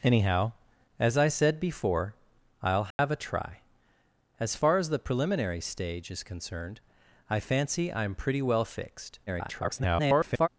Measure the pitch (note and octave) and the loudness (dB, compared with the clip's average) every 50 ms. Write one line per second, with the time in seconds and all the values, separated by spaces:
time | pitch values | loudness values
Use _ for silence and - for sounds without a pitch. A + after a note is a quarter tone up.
0 | - B2 B2 A2+ G2 G2 F2+ F2+ G2+ A#2 - _ _ _ _ _ _ _ _ - | 6 6 6 6 4 4 4 2 2 0 -4 _ _ _ _ _ _ _ _ 0
1 | A#2 A#2 A2+ C#3+ D3 D#3 D3+ - D3+ D3+ D#3 D#3 F3+ F3+ D#3 - - G2+ F2 E2 | 0 2 4 4 2 2 4 4 2 2 4 2 -4 -4 -4 -2 0 0 2 2
2 | F2 G2+ - _ _ _ _ _ _ _ _ _ - F#2+ F#2 G2+ G#2 F#2+ - - | 0 -2 -8 _ _ _ _ _ _ _ _ _ -2 0 0 0 0 -2 0 -2
3 | C#3+ C#3+ D3+ - - - - - - - - - _ _ _ _ _ _ _ _ | 0 0 0 -6 -4 -4 -4 -4 -4 -6 -12 -18 _ _ _ _ _ _ _ _
4 | _ _ _ _ _ _ _ _ A2+ A2 - - - D3+ E3+ F#3+ F3 D#3 D#3 C3 | _ _ _ _ _ _ _ _ -4 -4 -2 2 4 4 4 4 2 0 -2 -4
5 | _ - B2+ B2 C#3+ F3+ G3+ D#3+ A2 F#2 E2+ E2+ - - - - F#2 E2+ E2+ F2 | _ -2 0 0 2 0 0 0 0 -2 -4 -4 -6 -8 -6 -6 -4 -4 -4 -6
6 | E2 - F#2 - - - F#2+ E2+ - - F#2+ E2+ E2+ F2 G#2+ - _ _ _ _ | -8 -10 -12 -12 -10 -10 -10 -10 -10 -8 -8 -8 -8 -10 -12 -14 _ _ _ _
7 | _ _ _ _ _ _ A2 G#2+ - - C3 C3+ C#3+ - - - E3+ F3 - A2 | _ _ _ _ _ _ -2 -2 0 0 0 0 0 0 -2 -4 -4 -4 -2 -4
8 | G#2+ G2+ G2 - - C#3 C3 C#3 C3+ B2 A#2 A2+ A2+ - - - - - _ - | -4 -4 -4 -4 -2 -2 -2 0 0 2 2 2 0 -2 -6 -10 -10 -10 _ -18
9 | - - - - _ G2+ F#2 F2 - - - - - - - - - F2+ E2+ F2 | -18 -18 -20 -12 _ -6 -4 -4 -4 -6 -8 -6 -6 -6 -4 0 0 2 2 4
10 | D3+ C#3 C#3 D3 E3+ - - - D#3+ E3+ _ | 4 4 4 4 2 0 2 0 0 2 _